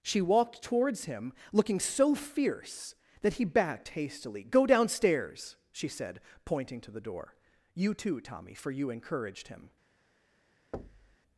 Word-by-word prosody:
She 205 - +2
walked 235 +5 +4
towards 245 -1 +1
him 130 -5 -8 0.2
looking 210 -2 +3
so 275 +8 +4
fierce 290 +1 -3 0.3
that 210 0 +3
he 245 - 0
backed 175 - +1
hastily. 140 -9 -7
'Go 260 +1 +6
downstairs,' 265 - +3 0.2
she - - -5
said, - - -8 0.2
pointing 130 -7 -4
to 110 - -17
the 110 +1 -11
door. - - -10 0.4
'You, 200 +4 +1
too, 200 - -4
Tommy, 90 +3 -14
for 140 +8 -7
you 135 -1 -3
encouraged 115 0 -7
him!' - - -18
190 Hz, 135 wpm, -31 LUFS, -, 0.4 s, Go